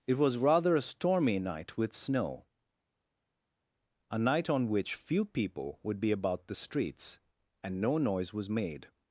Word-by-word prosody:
It 130 0 +3
was 140 -4 +4
rather 165 +7 +6
a 150 - +4
stormy 175 - +2
night, 90 -3 -6
with 110 -1 -1
snow; 125 - -2 1.6
a 110 - -3
night 140 +9 +2
on 135 -6 +2
which 105 -3 0
few 195 +7 -1
people 105 - -4
would 105 -2 -4
be 110 0 +2
about 95 -3 -2
the - - -6
streets, - - -2 0.4
and 95 0 -5
no 125 +8 +2
noise 95 - 0
was 105 -1 -4
made. 85 - -3
110 Hz, 160 wpm, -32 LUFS, 95-145 Hz, 1.6 s, rather